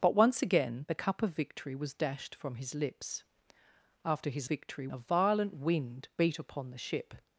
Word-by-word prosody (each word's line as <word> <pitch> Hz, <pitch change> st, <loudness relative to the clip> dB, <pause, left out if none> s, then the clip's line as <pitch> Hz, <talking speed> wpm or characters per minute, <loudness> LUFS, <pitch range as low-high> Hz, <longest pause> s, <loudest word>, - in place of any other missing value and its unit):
But 180 Hz, -, +6 dB
once 225 Hz, +4 st, +8 dB
again 130 Hz, -4 st, +3 dB
the 165 Hz, -, 0 dB
cup 195 Hz, +7 st, -1 dB
of 195 Hz, -7 st, +2 dB
victory 145 Hz, -3 st, -4 dB
was 140 Hz, 0 st, -4 dB
dashed 140 Hz, -3 st, -3 dB
from 140 Hz, -4 st, -6 dB
his 130 Hz, +1 st, -6 dB
lips. 150 Hz, -3 st, -3 dB, 0.8 s
After 155 Hz, -2 st, +1 dB
his 140 Hz, -2 st, -4 dB
victory 140 Hz, -2 st, -4 dB
a -, -, -6 dB
violent 195 Hz, -, +3 dB
wind 140 Hz, -4 st, -1 dB
beat 170 Hz, -2 st, +4 dB
upon 135 Hz, -3 st, -8 dB
the 125 Hz, -2 st, -8 dB
ship. -, -, -4 dB
150 Hz, 180 wpm, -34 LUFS, 135-170 Hz, 0.8 s, once